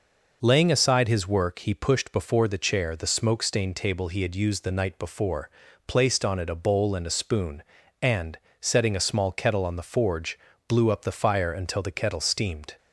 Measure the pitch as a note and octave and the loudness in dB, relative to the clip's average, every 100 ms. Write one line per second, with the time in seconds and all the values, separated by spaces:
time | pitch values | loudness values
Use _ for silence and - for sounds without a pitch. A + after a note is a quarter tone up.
0 | _ _ _ _ A#2 C#3 F3 C#3+ - B2+ | _ _ _ _ 4 6 6 4 4 4
1 | A2+ A2+ F2+ G2+ F2 - - G2+ - C3 | 4 2 2 2 2 -2 -4 -2 0 0
2 | - G#2 - A#2 A2 G2 - G2+ E2+ E2 | 0 -4 0 0 2 -2 -2 -2 -2 -4
3 | - - A2 A2 - A2 F#2+ F2+ G#2 F2+ | -4 0 0 0 -2 -2 -2 -2 -4 -2
4 | F2+ G2 F2+ F#2 G#2 G2 F#2+ F#2+ F#2+ - | -4 -2 -4 0 -2 -2 -4 -2 -2 -4
5 | F2+ - G#2 D2+ - _ - _ - B2+ | -12 -4 -2 -2 -8 _ -20 _ -2 2
6 | C3 - A2 F#2+ E2+ E2 G#2 G2+ G#2 F#2+ | 2 2 0 -2 -2 -2 2 2 2 -2
7 | E2 - - A2 E2+ D2 - _ _ _ | -4 -6 -2 -2 -2 -8 -18 _ _ _
8 | C3 G#2 E2 - _ _ - B2+ A2+ F#2+ | 0 0 -4 -12 _ _ 0 2 2 0
9 | - A2+ F#2+ - A#2+ G#2 F2+ F2 - B2 | 0 0 -2 0 0 0 -2 -6 -4 0
10 | A2 E2 D#2+ - _ _ _ A#2 A2+ G2+ | 0 0 -6 -12 _ _ _ 2 4 2
11 | G#2+ - A2 G2+ F2 E2+ F#2 G#2 F#2+ - | -4 0 0 2 0 -4 -4 -4 -4 -4
12 | G#2+ E2+ - - G#2 D#2 D2+ - _ | -4 -2 -4 -2 -4 -6 -12 -18 _